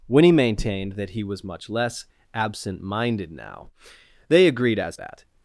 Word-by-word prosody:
Winnie 150 +8 +8
maintained 105 - +1
that 100 -2 -8
he 110 +2 -6
was 100 -1 -9
much 90 -1 -13
less 120 +2 -3 0.3
"absent 105 -4 -5
minded" 105 -2 -4
now. 65 -5 -17 0.6
They 175 +4 +8
agreed 125 -7 +1
as - - -6
that. - - -17
110 Hz, 155 wpm, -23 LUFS, 95-120 Hz, 0.6 s, Winnie